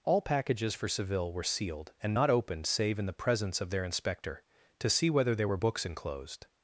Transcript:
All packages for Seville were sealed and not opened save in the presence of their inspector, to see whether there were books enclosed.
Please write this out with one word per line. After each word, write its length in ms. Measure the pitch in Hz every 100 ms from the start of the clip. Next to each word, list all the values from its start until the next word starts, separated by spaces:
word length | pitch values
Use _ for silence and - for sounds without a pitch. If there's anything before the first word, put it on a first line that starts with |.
All 180 | - 190
packages 520 | - 143 135 113 110
for 140 | - 107
Seville 440 | - 95 98 87
were 120 | 87
sealed 500 | 85 - 98 76 78 _
and 140 | 104
not 180 | 110 143
opened 360 | 123 - 85 87
save 320 | - 107 107
in 60 |
the 80 | 98
presence 480 | - - 113 101 -
of 80 | 90
their 140 | 95
inspector, 600 | 92 - - - - 71 _ _ _ _
to 100 | 117
see 220 | - 165
whether 240 | 147 123
there 140 | 110 104
were 100 |
books 300 | 95 113 -
enclosed. 640 | - 82 80 69 71 - - _